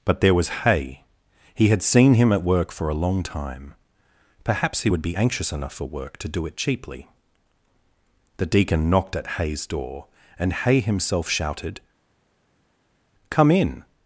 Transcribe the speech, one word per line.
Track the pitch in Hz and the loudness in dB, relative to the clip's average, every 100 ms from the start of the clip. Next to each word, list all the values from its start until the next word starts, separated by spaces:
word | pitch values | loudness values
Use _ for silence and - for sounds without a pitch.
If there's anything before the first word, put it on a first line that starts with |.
But | - 90 | -2 2
there | 98 | 4
was | 90 82 - | 4 2 0
Hay | 120 87 65 67 _ _ _ _ _ | 0 0 -2 -14 _ _ _ _ _
he | - 107 | 2 2
had | 107 | 4
seen | - 123 131 | 4 6 6
him | 117 120 | 6 4
at | 101 | 2
work | 87 90 80 | 2 0 0
for | - 78 | -4 -4
a | |
long | 78 87 95 | -2 0 -2
time | 87 80 71 65 67 - _ _ _ _ _ _ | -4 -8 -10 -12 -18 -20 _ _ _ _ _ _
perhaps | - 107 165 - | -4 -2 -2 -2
he | 113 | 0
would | 87 | 0
be | 82 | -2
anxious | 87 120 - - | 0 0 0 -6
enough | 76 69 | -6 -8
for | - 69 | -8 -10
work | 73 67 - | -8 -10 -10
to | 76 | -6
do | 82 80 | -6 -6
it | - | -6
cheaply. | - 131 - 64 - _ _ _ _ _ _ _ _ _ _ _ _ - | -4 -4 -8 -14 -18 _ _ _ _ _ _ _ _ _ _ _ _ -8
The | 90 | 0
Deacon | 101 92 80 78 | 2 2 2 4
knocked | 95 95 80 | 2 2 -8
at | - - | -8 -4
Hay's | 80 73 - | -4 -4 -6
door, | 78 64 69 - _ _ - | -8 -8 -12 -18 _ _ -4
and | 92 | -4
Hay | 87 123 131 | -2 0 2
himself | 98 98 - 90 80 | 2 -2 -2 -2 -2
shouted: | - 78 71 82 - _ _ _ _ _ _ _ _ _ _ _ _ _ _ _ | -4 -4 -6 -10 -12 _ _ _ _ _ _ _ _ _ _ _ _ _ _ _
"Come | - 147 | 4 4
in." | 185 113 64 - _ | 4 0 -4 -18 _